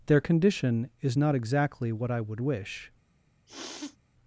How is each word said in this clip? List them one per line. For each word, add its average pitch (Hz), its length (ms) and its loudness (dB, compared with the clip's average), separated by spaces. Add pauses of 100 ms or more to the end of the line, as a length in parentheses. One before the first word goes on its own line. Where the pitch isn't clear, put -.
Their 147 140 6
condition 156 720 2 (120)
is 131 160 0
not 147 180 4
exactly 127 560 -2
what 117 200 -4
I 120 100 -2
would 110 180 -8
wish. 123 520 -6 (1400)